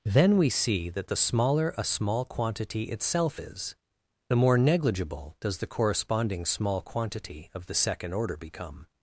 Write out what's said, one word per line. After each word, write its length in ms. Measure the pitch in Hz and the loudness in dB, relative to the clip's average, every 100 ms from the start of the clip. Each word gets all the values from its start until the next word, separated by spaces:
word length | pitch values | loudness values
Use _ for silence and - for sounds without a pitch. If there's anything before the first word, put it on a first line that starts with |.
Then 320 | 107 107 185 208 | 4 6 6 6
we 120 | 147 | 4
see 400 | - - 95 85 | 2 0 0 -2
that 180 | 90 - | -6 -4
the 80 | |
smaller 580 | 98 - 117 127 151 160 - | -2 2 2 4 2 0 -2
a 60 | |
small 420 | 107 - 104 117 | -4 -2 0 -2
quantity 580 | 127 - 113 107 107 110 | -4 -4 -4 -4 -6 -4
itself 540 | 110 110 - 170 165 - | -4 -4 -2 0 0 -2
is, 380 | - - - - _ _ _ _ _ | -12 -10 -12 -12 _ _ _ _ _
the 60 | |
more 220 | 120 127 123 | 4 6 6
negligible 800 | 131 175 147 90 80 80 73 - | 6 4 2 0 -4 -6 -10 -6
does 160 | 107 95 | -6 -4
the 100 | - | -6
corresponding 800 | - 107 98 - 110 113 90 | 0 0 0 -2 -2 0 -2
small 360 | 87 - 104 95 | -4 -2 0 0
quantity 680 | - 117 113 110 - 76 - | -4 -4 -4 -6 -10 -14 -10
of 120 | 92 | -12
the 80 | 90 | -6
second 400 | 107 - 92 90 | -2 -2 -2 -4
order 240 | 95 113 76 | -4 -4 -4
become. 480 | 78 - 82 71 67 _ | -8 -10 -12 -12 -18 _